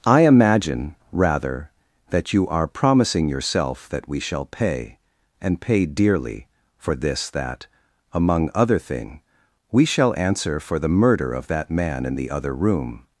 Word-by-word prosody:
I 130 Hz, +7 st, +7 dB
imagine, 105 Hz, -, +5 dB, 0.2 s
rather, 75 Hz, -6 st, -1 dB, 0.4 s
that -, -, -2 dB
you 95 Hz, -2 st, +3 dB
are 80 Hz, -1 st, -1 dB
promising 120 Hz, -, +3 dB
yourself 65 Hz, -2 st, -2 dB
that -, -, -7 dB
we 70 Hz, -1 st, -4 dB
shall -, -, -5 dB
pay, -, -, -4 dB, 0.4 s
and 90 Hz, -2 st, -3 dB
pay 105 Hz, -6 st, +2 dB
dearly, 95 Hz, +4 st, -1 dB, 0.3 s
for -, -, -4 dB
this -, -, -3 dB
that, 65 Hz, -3 st, -7 dB, 0.4 s
among 85 Hz, -2 st, +1 dB
other 115 Hz, -1 st, +3 dB
thing, -, -, -10 dB, 0.5 s
we 135 Hz, +7 st, +6 dB
shall 130 Hz, -7 st, +2 dB
answer 90 Hz, -5 st, -1 dB
for -, -, -4 dB
the 80 Hz, -, -2 dB
murder 95 Hz, -, +3 dB
of 65 Hz, -, -7 dB
that 80 Hz, -1 st, -4 dB
man 80 Hz, -6 st, -3 dB
in 65 Hz, +1 st, -4 dB
the 65 Hz, -1 st, -6 dB
other 70 Hz, -2 st, -5 dB
room. 80 Hz, -, -2 dB
85 Hz, 155 wpm, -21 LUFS, 70-105 Hz, 0.5 s, I